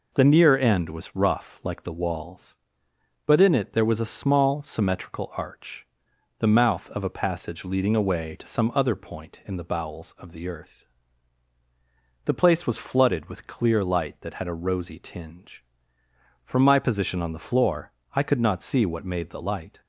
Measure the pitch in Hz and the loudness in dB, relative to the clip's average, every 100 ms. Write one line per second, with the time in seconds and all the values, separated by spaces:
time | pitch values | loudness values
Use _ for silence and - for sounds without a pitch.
0 | _ - 135 156 165 135 127 95 80 80 | _ 4 6 8 6 6 4 2 0 -8
1 | - 95 98 78 - - 90 87 - 82 | -8 0 0 0 -8 -10 -8 -8 -10 -4
2 | 87 80 80 90 - _ _ _ _ _ | -4 -4 -8 -14 -20 _ _ _ _ _
3 | _ _ - 151 196 135 95 - 110 110 | _ _ 2 6 6 4 0 0 2 2
4 | - - 143 143 139 147 - - 95 92 | -2 -2 2 4 2 0 -6 0 0 0
5 | - - 98 - 78 - - - _ _ | -6 -10 -8 -8 -8 -12 -16 -18 _ _
6 | _ _ _ _ 110 110 120 87 - 107 | _ _ _ _ 4 4 4 0 -6 -6
7 | 95 - 98 87 - 85 92 95 98 110 | -6 -4 -4 -4 -8 -8 -4 -2 0 0
8 | 98 85 80 78 - - 113 139 131 104 | 0 -2 -4 -10 -6 -2 0 0 0 -4
9 | - - 80 - - 92 82 85 80 78 | -8 -14 -14 -18 -8 -8 -4 -6 -4 -10
10 | 90 - 90 82 90 82 78 _ _ _ | -14 -16 -16 -10 -8 -8 -14 _ _ _
11 | _ _ _ _ _ _ _ _ _ _ | _ _ _ _ _ _ _ _ _ _
12 | _ _ - 131 180 165 - 113 - 127 | _ _ -6 2 4 4 0 -4 -2 2
13 | 127 85 - 92 - - 120 110 92 90 | 2 2 -6 -14 -14 -2 2 2 2 0
14 | 78 - 82 - 87 82 90 92 85 82 | -2 -8 -12 -8 -6 -4 -2 -2 -4 -12
15 | - 92 80 87 - - _ _ _ _ | -12 -12 -12 -16 -20 -20 _ _ _ _
16 | _ _ _ _ _ 131 135 139 135 101 | _ _ _ _ _ 2 4 4 2 -2
17 | 92 90 85 82 - 123 113 76 - _ | -2 -2 -4 -6 -2 0 0 -2 -10 _
18 | _ - - 127 113 92 - 135 95 80 | _ -6 -2 0 0 0 -2 0 0 -2
19 | 85 87 82 78 87 101 80 - | -6 -6 -6 -6 -6 -6 -8 -20